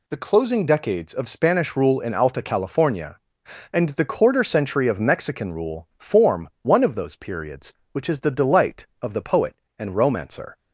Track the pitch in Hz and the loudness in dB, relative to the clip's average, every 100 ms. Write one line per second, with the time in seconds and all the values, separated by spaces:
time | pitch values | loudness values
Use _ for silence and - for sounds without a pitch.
0 | _ 147 - 208 254 240 156 151 - 90 | _ -12 2 2 4 0 2 2 2 -4
1 | 82 - 123 - 160 180 151 135 135 135 | -4 -8 -8 0 2 2 -2 2 2 2
2 | 117 98 127 - - 107 92 - 156 95 | -2 0 0 0 -4 -4 -2 0 0 0
3 | 73 - _ _ - - - 175 170 143 | -8 -14 _ _ -20 -20 -4 0 0 0
4 | 156 - 226 262 226 160 139 147 127 95 | -4 4 4 4 0 0 0 0 0 2
5 | 113 165 - 143 98 82 80 80 - _ | 0 0 -2 -6 -8 -6 -8 -10 -14 _
6 | - 214 214 90 82 _ 117 214 240 104 | 2 4 4 2 -8 _ 2 2 2 -2
7 | 80 - - 87 78 69 - _ _ 143 | -8 -12 -10 -8 -8 -12 -16 _ _ -8
8 | 135 151 151 131 135 180 107 - - _ | -6 -2 -2 0 4 4 2 -4 -20 _
9 | 123 104 - 175 92 _ _ _ 104 95 | -8 -6 0 0 0 _ _ _ -6 0
10 | 139 104 69 - - - _ | 0 0 -6 -14 -14 -18 _